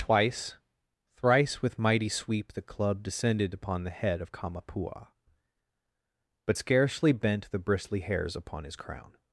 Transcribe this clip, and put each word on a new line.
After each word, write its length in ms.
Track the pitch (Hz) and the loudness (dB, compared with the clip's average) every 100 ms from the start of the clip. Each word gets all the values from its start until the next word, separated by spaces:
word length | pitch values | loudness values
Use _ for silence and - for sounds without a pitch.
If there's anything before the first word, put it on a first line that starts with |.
Twice, 540 | - 107 113 - - - _ _ _ _ _ | 4 4 4 0 -12 -16 _ _ _ _ _
thrice 480 | _ 123 131 143 - | _ 4 6 4 0
with 160 | 123 - | -4 0
mighty 320 | 110 113 107 | 2 2 2
sweep 440 | - - 110 104 | -4 -2 -2 -2
the 100 | - | -12
club 400 | - - 101 101 | -12 -2 0 0
descended 500 | 104 - 120 107 98 | -4 -2 0 2 0
upon 300 | 92 98 90 | -2 -4 -4
the 80 | 90 | -4
head 280 | - 107 87 | -2 -2 -2
of 120 | 87 | -6
Kamapuaa, 800 | - 92 87 - 101 87 - 110 _ _ _ _ _ _ _ _ _ _ _ _ _ - | -8 -8 -8 -8 -6 -6 -8 -18 _ _ _ _ _ _ _ _ _ _ _ _ _ -2
but 100 | |
scarcely 560 | 107 - 131 139 - 160 | -2 2 4 4 4 2
bent 400 | 120 107 104 - | 4 2 0 -2
the 80 | 101 | -6
bristly 400 | 92 98 - 101 | 0 -2 0 -6
hairs 380 | 95 90 85 85 | -2 -2 -2 -6
upon 260 | - 78 | -10 -10
his 140 | 71 - | -10 -14
crown. 400 | - 73 - _ _ | -12 -14 -14 _ _